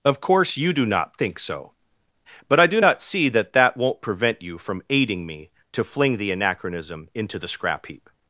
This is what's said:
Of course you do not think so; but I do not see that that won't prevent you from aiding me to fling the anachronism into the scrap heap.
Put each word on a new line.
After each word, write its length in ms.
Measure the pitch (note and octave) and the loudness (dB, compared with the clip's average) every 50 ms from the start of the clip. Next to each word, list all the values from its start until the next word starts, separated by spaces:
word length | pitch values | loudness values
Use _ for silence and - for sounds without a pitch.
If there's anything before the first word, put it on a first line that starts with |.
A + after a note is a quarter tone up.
| _ | _
Of 160 | C#3+ C3+ - | 2 0 0
course 380 | - - F#3+ F#3+ F3+ - - | 2 2 4 4 4 0 -2
you 160 | C3+ D3+ F3 F3 | -2 -2 0 0
do 120 | C#3+ B2 | 0 0
not 300 | G#2+ G2+ F2+ D#2 - _ | 2 2 0 -2 -4 _
think 200 | - C3+ G2 E2 | -4 -4 -4 -4
so; 360 | - - - E2 C#2 - - _ _ _ _ _ _ _ _ _ _ _ - - - _ _ | -8 -10 -10 -10 -10 -10 -16 _ _ _ _ _ _ _ _ _ _ _ -20 -20 -20 _ _
but 100 | - D3+ | 6 6
I 80 | E3+ | 6
do 140 | E3+ F#3+ A3+ | 4 4 4
not 240 | G#3 F3+ - - | 4 4 2 2
see 260 | - - - G3 D#3 C3+ | -6 -6 -2 0 0 2
that 220 | A2+ A2+ G2+ - | 2 2 0 4
that 240 | - C3 B2+ - - | 4 4 4 4 2
won't 240 | B2 B2 B2+ - _ | 0 -2 -2 -2 _
prevent 400 | - A2+ G2+ F2+ A#2 A#2 A2+ _ | -6 -6 -4 0 0 0 0 _
you 180 | F2 F2 E2+ E2 | -10 -14 -12 -10
from 240 | - - G2 F#2 - _ | -8 -8 -8 -8 -4 _
aiding 380 | C#3 C#3 C3 G#2+ G2+ F2+ E2+ | 0 0 0 0 -2 -6 -6
me 240 | D#2+ D#2 D2+ D#2 _ _ _ _ _ | -10 -12 -14 -18 _ _ _ _ _
to 120 | - - A2 | -6 -6 -6
fling 320 | - - C#3+ C#3+ C3+ B2 | -4 -2 0 0 0 0
the 140 | G2+ G#2 G2 | -2 -2 -4
anachronism 800 | F#2 F#2+ G2+ F#2+ F2+ - - F#2 F2 E2+ D#2 D#2+ E2+ D#2+ D#2+ D#2+ _ | -2 0 0 -2 -2 -2 -8 -8 -8 -8 -8 -10 -12 -14 -14 _ _
into 240 | A#2 G#2+ G2+ - F#2 | -8 -8 -6 -8 -10
the 80 | E2+ | -8
scrap 400 | E2+ - - - F2 D#2 D2 - | -10 -10 -4 -4 -4 -4 -4 -8
heap. 240 | - D2 - _ _ _ _ _ | -18 -20 -20 _ _ _ _ _